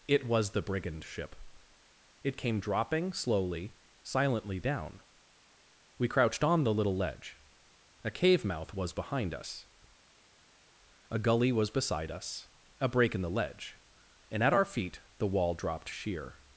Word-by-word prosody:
It 140 Hz, -2 st, +4 dB
was 115 Hz, -4 st, +2 dB
the -, -, -1 dB
brigand 90 Hz, -5 st, -5 dB
ship. -, -, -9 dB, 0.9 s
It 140 Hz, 0 st, -2 dB
came 115 Hz, -5 st, 0 dB
dropping 160 Hz, -, 0 dB
slowly, 95 Hz, -, -1 dB, 0.2 s
silently 115 Hz, -8 st, 0 dB
down. -, -, -3 dB, 1.0 s
We 120 Hz, -, +2 dB
crouched 125 Hz, +2 st, +4 dB
on 165 Hz, 0 st, +5 dB
the 110 Hz, -3 st, +3 dB
little 105 Hz, -3 st, +2 dB
ledge. 95 Hz, -1 st, -4 dB, 0.7 s
A -, -, -1 dB
cave 180 Hz, -4 st, +5 dB
mouth 90 Hz, -2 st, -4 dB
was 95 Hz, -3 st, -4 dB
behind -, -, -3 dB
us. -, -, -9 dB, 1.4 s
A 110 Hz, -, -1 dB
gully 115 Hz, +3 st, +4 dB
was 110 Hz, -3 st, +2 dB
beside 110 Hz, -, -1 dB
us, 85 Hz, +2 st, -7 dB, 0.3 s
a 130 Hz, -, +3 dB
break 120 Hz, -1 st, +4 dB
in 95 Hz, -, -1 dB
the 85 Hz, -, -2 dB
ledge; -, -, -4 dB, 0.5 s
and 110 Hz, +1 st, 0 dB
at 135 Hz, -, +7 dB
our 195 Hz, -, +7 dB
feet 105 Hz, -, -5 dB, 0.2 s
the 105 Hz, -, +2 dB
wall 90 Hz, -3 st, +2 dB
dropped 80 Hz, -1 st, -5 dB
sheer. -, -, -6 dB
110 Hz, 150 wpm, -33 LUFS, 95-130 Hz, 1.4 s, at